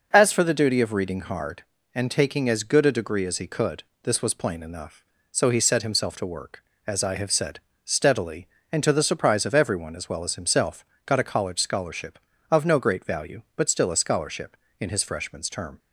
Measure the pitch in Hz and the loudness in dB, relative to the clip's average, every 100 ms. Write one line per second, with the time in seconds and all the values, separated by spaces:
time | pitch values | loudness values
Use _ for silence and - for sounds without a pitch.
0 | _ 202 208 - 170 147 143 127 110 107 | _ 8 8 4 2 4 4 4 2 0
1 | 95 92 87 90 76 - _ _ _ 127 | -2 -4 -4 -6 -6 -10 _ _ _ -4
2 | 123 - 143 143 127 110 107 147 147 120 | -2 2 2 2 0 0 4 4 4 0
3 | 101 104 92 87 90 - 107 76 - _ | -2 -2 -2 -4 -8 -4 -4 -4 -16 _
4 | - 117 117 - 110 82 82 85 76 - | -4 -2 -2 -4 -6 -6 -10 -12 -14 -18
5 | _ _ _ - 131 120 - 120 113 104 | _ _ _ 0 2 4 2 2 0 -2
6 | 95 - 95 80 67 - _ _ - 101 | -4 -6 -8 -8 -12 -20 _ _ -6 -2
7 | 98 92 101 - 78 - _ _ - - | -2 -4 -2 -2 -2 -8 _ _ -4 2
8 | 147 117 85 80 - _ _ 160 147 143 | 2 2 -4 -10 -16 _ _ 0 2 2
9 | 147 175 139 104 104 143 151 92 80 85 | 0 2 2 2 2 2 2 -2 -6 -12
10 | - 85 85 - 87 - 82 - _ _ | -8 -6 -6 -6 0 0 0 -6 _ _
11 | - 131 - 117 98 87 - 101 87 - | -2 0 0 -2 -2 -4 -2 -4 -4 -10
12 | 80 _ _ _ _ 160 160 151 117 92 | -12 _ _ _ _ 2 4 2 2 0
13 | - 82 78 - _ - 160 - 104 82 | -4 -6 -6 -14 _ -4 -2 2 0 0
14 | - 107 73 - - _ _ _ 101 98 | 0 -2 -2 -10 -12 _ _ _ -4 -4
15 | - 78 - 73 - - 80 - _ | -4 -6 -8 -10 -10 -8 -10 -12 _